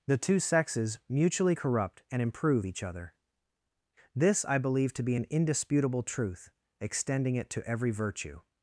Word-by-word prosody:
The 140 0 +4
two 190 +10 +3
sexes 120 -10 +1
mutually 175 +6 +3
corrupt 120 - -1
and 125 -1 -1
improve 120 -2 +1
each 95 -1 -6
other. 85 -1 -10 1.0
This 185 +9 +4
I 140 - +2
believe 135 -1 +1
to - - -4
be 125 0 0
an 120 -1 -2
indisputable 145 -5 +1
truth, 100 -9 -5 0.3
extending 130 +4 -1
it 120 - -4
to - - -5
every 115 +1 -1
virtue. 100 -9 -5
125 Hz, 155 wpm, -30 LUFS, 115-145 Hz, 1.0 s, The